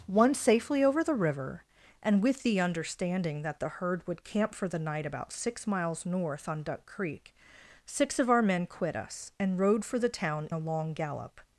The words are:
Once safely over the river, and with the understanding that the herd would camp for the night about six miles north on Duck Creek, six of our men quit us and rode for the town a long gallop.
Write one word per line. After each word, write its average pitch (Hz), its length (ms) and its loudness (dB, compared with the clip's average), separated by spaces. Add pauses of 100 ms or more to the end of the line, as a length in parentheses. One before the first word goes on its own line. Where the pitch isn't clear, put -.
Once 226 320 6
safely 269 440 4
over 277 200 4
the 320 100 2
river, 147 500 -2 (400)
and 202 180 4
with 262 220 2
the 220 160 2
understanding 175 840 -2
that 151 180 -6
the 151 100 -4
herd 180 380 -4
would - 160 -6
camp - 320 -2
for 196 120 -4
the 170 120 -4
night 156 260 -4
about 139 260 -8
six - 360 -6
miles 170 380 -2
north 175 440 -4
on 156 140 -4
Duck 147 220 -8
Creek, - 480 -8 (520)
six - 340 0
of 247 100 2
our 240 120 6
men 185 240 2
quit 175 300 -6
us - 420 -10
and 190 200 0
rode 208 260 4
for - 160 -4
the 240 100 2
town 151 420 -4
a 165 60 -4
long 160 360 -4
gallop. 135 460 -8 (180)